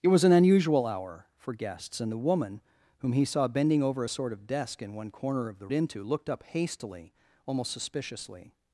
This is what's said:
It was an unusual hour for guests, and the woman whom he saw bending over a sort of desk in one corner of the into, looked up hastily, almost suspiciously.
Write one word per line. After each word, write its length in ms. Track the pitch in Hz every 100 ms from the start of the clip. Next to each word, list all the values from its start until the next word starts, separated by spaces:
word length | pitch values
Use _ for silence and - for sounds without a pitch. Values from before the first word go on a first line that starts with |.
It 40 | 180
was 160 | 185
an 80 | 180
unusual 560 | 175 185 196 165 147 117
hour 400 | 98 92 85 _ _
for 160 | -
guests, 480 | 110 107 87 - -
and 100 | 113
the 60 | 113
woman 440 | 139 180 104 101 _ _ _ _
whom 140 | 131
he 100 | 127
saw 240 | 139 147 131
bending 360 | 127 151 151
over 200 | 135 131
a 60 | 117
sort 240 | - 127
of 160 | 104 104
desk 340 | 139 127 -
in 140 | 107
one 160 | 107 107
corner 380 | - 131 135 113
of 100 | 95
the 80 | 101
into, 320 | 147 165 104
looked 240 | 101 147 -
up 140 | 127
hastily, 720 | - 165 170 - 110 90 80 _ _ _ -
almost 260 | 135 123
suspiciously. 800 | 120 - 147 - 117 - 92 98 _ _